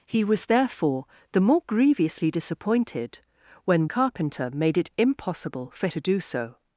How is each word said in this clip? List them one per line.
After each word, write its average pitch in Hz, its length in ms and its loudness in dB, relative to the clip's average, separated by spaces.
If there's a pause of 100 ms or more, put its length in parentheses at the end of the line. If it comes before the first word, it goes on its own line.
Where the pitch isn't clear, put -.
He 220 180 0
was 208 220 2
therefore 170 600 0 (260)
the 185 100 2
more 269 260 4
grievously 208 640 2
disappointed, 170 880 -4 (460)
when 165 220 2
Carpenter 156 680 -2
made 160 260 0
it 170 200 -2
impossible 175 760 -2
for - 140 -4
to 160 120 -4
do 190 200 0
so. 120 380 -6 (180)